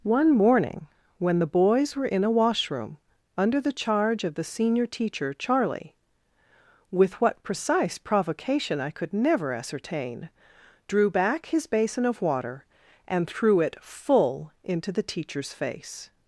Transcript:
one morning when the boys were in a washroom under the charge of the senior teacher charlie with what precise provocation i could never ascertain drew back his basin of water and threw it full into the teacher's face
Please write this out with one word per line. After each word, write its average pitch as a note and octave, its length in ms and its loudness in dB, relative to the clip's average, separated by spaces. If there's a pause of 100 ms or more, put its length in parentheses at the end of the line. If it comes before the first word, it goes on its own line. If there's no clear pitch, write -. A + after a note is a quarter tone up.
one C4+ 280 4
morning G3+ 560 4 (320)
when F3 180 2
the E3+ 80 2
boys G#3 500 2
were C4+ 120 -4
in F#3+ 160 0
a A3 80 0
washroom A3 680 0 (400)
under A#3 240 2
the C#4+ 100 -2
charge A3 520 -2
of E3 100 -4
the E3 100 -6
senior A3+ 440 0
teacher G#3 440 -6
charlie A3+ 640 -2 (960)
with F#3 320 2
what - 220 0
precise D4 560 -2
provocation G3 840 -2
i C#3 80 -4
could D3+ 240 -8
never G#3 400 0
ascertain B2 800 -8 (560)
drew G#3 240 2
back G#3 360 0
his D#4+ 200 -2
basin A3+ 380 0
of A#3+ 160 -2
water C3 440 -2 (440)
and F3 200 -2
threw G#3+ 300 4
it D3+ 220 0
full D#3 720 0 (100)
into F3+ 300 -4
the G3+ 100 -2
teacher's - 500 -8
face - 580 -10 (160)